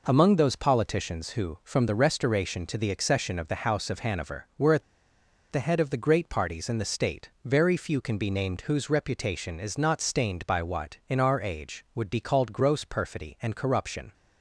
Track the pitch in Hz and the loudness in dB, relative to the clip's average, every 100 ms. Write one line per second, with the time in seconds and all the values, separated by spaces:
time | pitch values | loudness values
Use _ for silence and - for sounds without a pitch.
0 | - 131 185 190 143 - 143 127 104 101 | 4 6 8 6 4 2 2 2 2 -2
1 | - 85 80 - 87 76 - 139 117 104 | -4 -8 -6 -4 -4 -6 -2 2 2 4
2 | 143 - 131 107 90 90 85 110 104 92 | 2 2 0 0 0 -6 -6 -2 -2 -2
3 | - 135 - 90 82 92 117 104 - 98 | 0 0 0 -4 -4 -4 -2 -2 -2 -6
4 | 117 92 76 67 - - 143 156 _ _ | -4 -4 -6 -10 -12 0 2 2 _ _
5 | _ _ _ _ _ 139 135 165 147 131 | _ _ _ _ _ -4 0 0 0 0
6 | 143 160 170 - 87 82 - 117 98 - | 4 2 2 -2 -2 -4 -4 -2 -2 0
7 | 107 76 - _ 120 139 175 180 - 143 | -2 -2 -14 _ 0 2 4 2 0 -2
8 | - 104 104 98 95 87 - 147 120 147 | 0 -2 0 0 0 -4 -2 -2 2 0
9 | - 123 110 87 - 82 107 - 156 156 | 0 -4 -2 -4 -6 -8 -6 -2 0 0
10 | - - 113 87 - 90 85 87 76 - | 0 0 0 -2 0 0 0 -4 -6 -14
11 | _ 131 131 135 98 78 71 - _ - | _ 0 2 0 -2 -6 -10 -16 _ -6
12 | 101 117 - 139 120 101 135 147 - - | -2 -4 2 2 2 2 2 2 -2 -4
13 | 90 - 76 - 113 107 131 117 - - | -4 -8 -12 -6 -6 -4 0 0 -2 -10
14 | 107 _ _ _ | -12 _ _ _